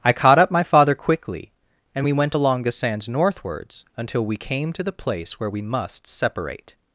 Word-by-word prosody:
I 125 - +5
caught 135 +4 +7
up 180 - +6
my 175 -2 +2
father 145 -4 +6
quickly, 150 - -3 0.4
and 135 +1 -2
we 145 - +2
went 145 +2 +1
along 135 -4 +1
the 120 - 0
sands 110 -3 -2
northwards 180 +10 -3
until 115 0 -4
we 110 0 -3
came 145 +9 -5
to 185 - -6
the 195 - -4
place 105 - -5
where 105 -2 -4
we 105 0 -7
must 120 +4 -6
separate. - - -5
135 Hz, 200 wpm, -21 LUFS, 115-155 Hz, 0.4 s, caught